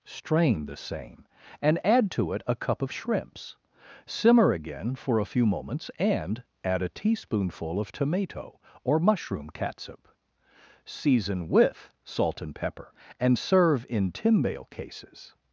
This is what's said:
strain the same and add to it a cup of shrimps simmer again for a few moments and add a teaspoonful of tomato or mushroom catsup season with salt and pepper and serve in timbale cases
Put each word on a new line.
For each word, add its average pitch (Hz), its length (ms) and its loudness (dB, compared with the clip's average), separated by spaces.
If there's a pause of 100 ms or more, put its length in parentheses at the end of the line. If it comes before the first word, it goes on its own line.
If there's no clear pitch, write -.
strain 143 600 0
the 71 120 -10
same - 500 -10 (340)
and 156 220 2
add 220 260 4
to 90 240 0
it 104 140 -4
a 120 80 0
cup - 260 -4
of 135 100 -4
shrimps - 640 -6 (520)
simmer 226 440 6
again 80 440 -4
for 117 240 0
a 101 80 0
few 123 180 2
moments 98 540 -2
and 117 440 -2 (200)
add 92 180 0
a 90 80 -2
teaspoonful 98 920 -2
of 104 120 -6
tomato - 680 -4 (240)
or 143 160 2
mushroom 131 520 0
catsup - 560 -8 (760)
season 98 640 0
with 185 440 2 (120)
salt - 380 -2
and 76 140 -8
pepper - 360 -8 (280)
and 127 180 4
serve 160 540 2
in 98 220 0
timbale 117 580 0
cases - 680 -14 (180)